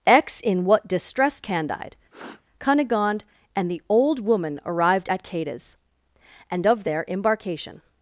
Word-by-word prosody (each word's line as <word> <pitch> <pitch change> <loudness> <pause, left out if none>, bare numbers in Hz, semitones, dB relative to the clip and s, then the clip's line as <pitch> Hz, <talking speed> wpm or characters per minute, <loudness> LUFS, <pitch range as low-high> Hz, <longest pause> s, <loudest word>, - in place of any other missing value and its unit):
X 265 +6 +7
IN 185 -5 0
WHAT 215 +2 +4
DISTRESS 265 +9 +2
CANDIDE, 165 -7 -5 0.6
CUNEGONDE, 230 -7 +1 0.3
AND 190 -3 -2
THE 175 -2 -6
OLD 255 +6 +4
WOMAN 190 -10 0
ARRIVED 175 +2 +1
AT 185 0 -2
CADIZ; 160 -5 -7 0.7
AND 180 +3 -1
OF 225 -3 +3
THEIR 155 +1 -2
EMBARKATION. 195 -3 -3
195 Hz, 125 wpm, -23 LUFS, 175-225 Hz, 0.7 s, X